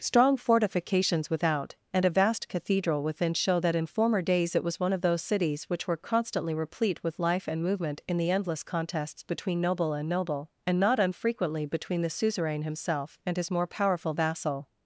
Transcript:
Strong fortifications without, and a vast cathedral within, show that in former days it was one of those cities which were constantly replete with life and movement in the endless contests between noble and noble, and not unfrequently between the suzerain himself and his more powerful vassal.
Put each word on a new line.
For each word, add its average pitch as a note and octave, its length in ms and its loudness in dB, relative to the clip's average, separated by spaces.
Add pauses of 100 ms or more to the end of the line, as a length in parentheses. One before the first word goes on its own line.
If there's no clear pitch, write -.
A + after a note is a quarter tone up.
Strong C4 340 4
fortifications F#3+ 920 2
without, D#3 460 -2 (180)
and F#3 120 2
a F3+ 40 6
vast G3 400 2
cathedral F3 540 0
within, E3 320 0
show F3+ 240 2
that E3+ 160 2
in E3 100 2
former A3 380 0
days F3 320 0
it - 80 2
was E3+ 160 -4
one F#3 140 2
of F3+ 80 -2
those E3+ 200 2
cities E3 440 -2
which - 220 -4
were E3+ 220 -4
constantly F3 460 -2
replete D#3+ 480 -2
with E3 160 -4
life F3 280 0
and D#3+ 140 -2
movement F3 460 -2
in F3 100 0
the E3+ 140 2
endless F3+ 320 -2
contests E3 580 -4
between F3 400 -2
noble F3 320 0
and D3 160 -4
noble, E3+ 400 -2 (160)
and F3+ 140 2
not A3 180 4
unfrequently F3+ 680 0
between E3+ 340 -2
the E3 80 0
suzerain D#3+ 540 -2
himself D#3 640 -6
and F3 100 -2
his F3 140 -4
more F3 160 0
powerful F3+ 480 0
vassal. D#3+ 560 -2 (140)